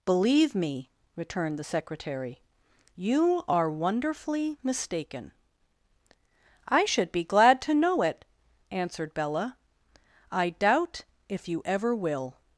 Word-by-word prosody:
'Believe 230 +11 +4
me,' 140 -8 -3 0.3
returned 165 -2 -5
the - - -7
Secretary, 150 -5 -6 0.5
'you 320 - +2
are 165 -2 +3
wonderfully 300 - -2
mistaken.' 185 - -5 1.4
'I - - +5
should 190 - +1
be 175 -1 -1
glad 220 +9 +7
to 310 - +1
know 350 +4 +3
it,' - - -1 0.5
answered 175 -4 -5
Bella. 155 +10 -3 0.7
'I 175 -1 0
doubt 210 - +2 0.2
if 190 -3 -8
you 165 -1 -3
ever 225 +6 0
will. 145 - -4
185 Hz, 115 wpm, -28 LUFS, 160-260 Hz, 1.4 s, glad